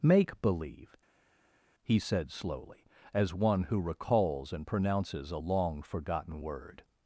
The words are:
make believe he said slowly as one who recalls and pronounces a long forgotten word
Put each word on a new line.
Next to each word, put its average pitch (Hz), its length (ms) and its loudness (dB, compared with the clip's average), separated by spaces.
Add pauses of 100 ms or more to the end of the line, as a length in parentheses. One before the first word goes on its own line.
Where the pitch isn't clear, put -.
make 180 380 6
believe 82 540 -2 (880)
he 107 160 4
said 82 320 -2
slowly - 560 -8 (240)
as 101 200 0
one 98 300 2
who 101 180 0
recalls 82 720 0
and 78 140 -6
pronounces 95 640 -2
a 82 80 -4
long 82 460 -2
forgotten 80 640 -6
word 73 420 -10 (240)